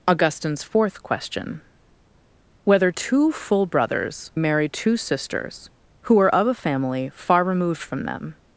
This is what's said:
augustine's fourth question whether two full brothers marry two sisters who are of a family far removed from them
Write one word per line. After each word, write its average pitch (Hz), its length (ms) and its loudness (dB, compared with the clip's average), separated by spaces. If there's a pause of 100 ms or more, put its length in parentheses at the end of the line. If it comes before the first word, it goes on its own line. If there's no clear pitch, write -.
augustine's 160 560 0
fourth 220 400 0
question - 580 -6 (1000)
whether 190 280 6
two 294 400 2
full 196 360 0
brothers 120 680 -2
marry 156 320 2
two 226 300 0
sisters - 720 -6 (320)
who 220 180 0
are 190 80 4
of 190 180 2
a 247 80 0
family 131 560 -2
far 180 320 2
removed 180 380 0
from - 240 -8
them - 340 -8 (180)